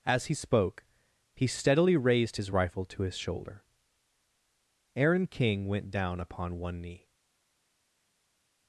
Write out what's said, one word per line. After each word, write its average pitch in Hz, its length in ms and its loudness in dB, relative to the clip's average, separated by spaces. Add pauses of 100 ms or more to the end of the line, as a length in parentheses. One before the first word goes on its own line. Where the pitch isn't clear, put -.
As 123 200 2
he - 80 -2
spoke, - 520 0 (500)
he 131 120 0
steadily 165 480 4
raised 120 420 2
his 98 160 -6
rifle 92 360 0
to - 160 -8
his 90 140 -4
shoulder. - 480 -8 (1300)
Aaron 170 300 4
King 101 420 0
went 98 240 -4
down 92 300 -2
upon 87 380 -8
one 87 220 -6
knee. 87 280 -14 (1600)